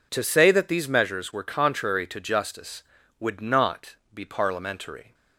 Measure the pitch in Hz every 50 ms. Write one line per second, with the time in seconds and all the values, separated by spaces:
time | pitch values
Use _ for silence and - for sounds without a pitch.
0 | _ _ - 135 117 - - 156 160 190 190 196 - - 165 170 151 135 135 123
1 | 110 95 98 92 90 - - 104 95 - - 151 147 147 135 - - 107 95 95
2 | 90 - - 107 90 - 110 104 101 - - 98 101 - - - _ _ _ _
3 | _ _ _ _ 110 113 101 95 107 113 131 135 123 92 - - - - - _
4 | _ _ _ 107 98 _ - - 104 95 92 87 92 98 98 92 - - 73 -
5 | - - _ _ _ _ _